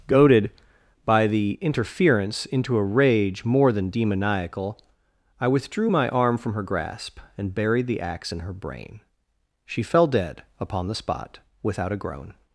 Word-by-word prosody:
Goaded, 135 -7 +7 0.5
by 110 0 +4
the 105 -1 -1
interference, 125 - +1
into 130 -3 -1
a 105 - +2
rage 105 -3 +3
more 130 +3 +5
than 100 -4 -3
demoniacal, 100 -2 -2 0.6
I 120 - 0
withdrew 140 - 0
my 160 - +2
arm 125 -1 +2
from 115 -1 -6
her 105 -1 -4
grasp 95 - -6 0.2
and 100 -1 -6
buried 115 +3 +1
the 115 -6 -3
axe 85 -1 -7
in 85 - -7
her 90 +4 -10
brain. 70 -9 -13 0.6
She 115 - -4
fell 170 +9 +4
dead 120 -10 -2 0.2
upon 90 -1 -5
the 110 - -4
spot, - - -7 0.2
without 90 +3 -3
a 105 - -3
groan. 70 -7 -11
110 Hz, 160 wpm, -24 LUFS, 100-125 Hz, 0.6 s, Goaded